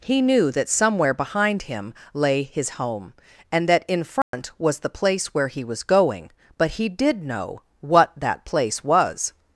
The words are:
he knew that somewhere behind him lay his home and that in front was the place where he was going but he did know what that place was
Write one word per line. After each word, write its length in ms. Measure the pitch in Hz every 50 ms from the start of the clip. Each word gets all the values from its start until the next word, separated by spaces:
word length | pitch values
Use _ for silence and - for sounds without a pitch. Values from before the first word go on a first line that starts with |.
| -
he 180 | - 262 269
knew 300 | 254 254 262 247 180 139
that 180 | 123 143 123 -
somewhere 440 | - - 214 226 214 190 156 135 131
behind 500 | 135 139 - - 208 208 208 208 196 -
him 300 | - 127 104 101 110 117 - - - -
lay 300 | 143 147 143 139 139 139
his 280 | 135 - 151 131 -
home 420 | - - 135 120 113 104 95 - - _ _ _ - - - _
and 180 | - 165 170 170
that 160 | 175 160 -
in 160 | - 185 175 160
front 480 | - - - - _ - 123 - - _
was 220 | _ 165 156 143 -
the 100 | - -
place 380 | - - 202 196 190 190 - - _
where 140 | 151 139
he 160 | 131 - 143 123
was 200 | 113 117 - -
going 480 | - 185 196 185 143 107 90 80 82 _ _ _ _ -
but 140 | - 220 214
he 180 | - - 220 220
did 340 | 180 - 269 294 294 202 156
know 380 | 139 120 104 92 90 92 95 _ _ _ _
what 300 | - 143 165 170 160 - _
that 280 | 139 143 123 98 - _
place 380 | - - 156 127 107 - - -
was 500 | 135 160 180 156 92 - - - - _ _ _ _ _